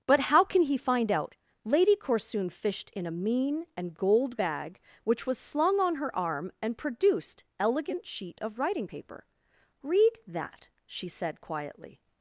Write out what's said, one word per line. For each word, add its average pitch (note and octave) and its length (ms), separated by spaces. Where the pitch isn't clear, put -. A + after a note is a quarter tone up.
"But C4+ 120
how D4 240
can F#4 200
he C#4 140
find A#3+ 340
out?" D#3 240
Lady F4+ 320
Corsoon G#3+ 540
fished - 460
in F#3 100
a E3+ 60
mean B3+ 540
and F3+ 160
gold A3+ 440
bag D#3+ 440
which A#3 220
was B3+ 120
slung F4+ 420
on F4 160
her C#4 200
arm E3 360
and A3+ 160
produced C#4+ 680
elegant C#4+ 460
sheet - 340
of G#3+ 180
writing C4+ 300
paper. - 400
"Read G4+ 460
that," E3 420
she - 240
said D#3+ 320
quietly. D3+ 580